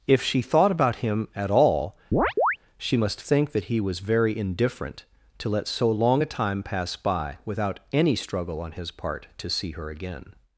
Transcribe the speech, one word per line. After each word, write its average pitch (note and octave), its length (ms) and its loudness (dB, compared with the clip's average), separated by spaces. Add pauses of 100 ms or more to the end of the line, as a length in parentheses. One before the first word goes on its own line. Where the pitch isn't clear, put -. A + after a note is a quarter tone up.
If C3 160 6
she - 180 0
thought F3+ 300 4
about D3 260 2
him A2 380 0
at G2+ 160 -2
all, G2+ 440 4 (800)
she - 200 -2
must G#2+ 240 0
think D3 320 0
that G2+ 120 0
he A2+ 160 0
was F#2+ 200 -2
very A2 360 2
indifferent G2 680 -2 (340)
to A#2 100 -6
let G#2 180 -2
so A#2 240 0
long A#2+ 320 4
a D3+ 40 2
time G2 380 -2
pass F#2 340 -4
by D#2 480 -4
without G2+ 340 -4 (140)
any D#3 220 2
struggle E2+ 460 -6
on E2 120 -8
his F2 180 -10
part D2 360 -8 (120)
to - 120 -8
see E2 220 -6
her D#2 180 -8
again. D#2 440 -10 (220)